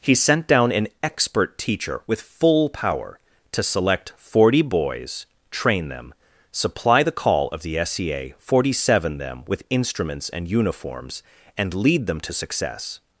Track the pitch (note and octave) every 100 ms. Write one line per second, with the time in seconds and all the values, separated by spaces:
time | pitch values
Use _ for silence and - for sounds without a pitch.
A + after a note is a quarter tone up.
0 | - B2+ - D#3 D#3 C3+ A#2+ G2+ A2 _
1 | D#3 - - A2+ F2+ - - G#2 - B1+
2 | - A2 - _ E3 D#3 D3+ - G#2 C#2+
3 | G1+ - _ _ _ - G#2 G2 F#2 F#2
4 | - - - A2 A2 C#3+ D3+ F2+ C#2+ B1
5 | B1+ - - _ _ - B2+ G2 D2+ B1
6 | B1 - _ _ _ - G#2+ - A#2+ B2
7 | D3+ - - D#2 C#2+ D#2+ D#2+ D#2+ E2 -
8 | E2+ C#2 C2+ - - C3 C3+ B2 - G#2+
9 | D#2+ C#2+ C2+ B1+ - F#2+ - B2+ B2 -
10 | D#2+ D2 - F2 F2 A2 G#2 - D2 B1+
11 | B1+ - _ _ _ - G2 F2+ B2+ E3+
12 | F#2 D#2+ - - D#2 - D2 A1+ - -
13 | _ _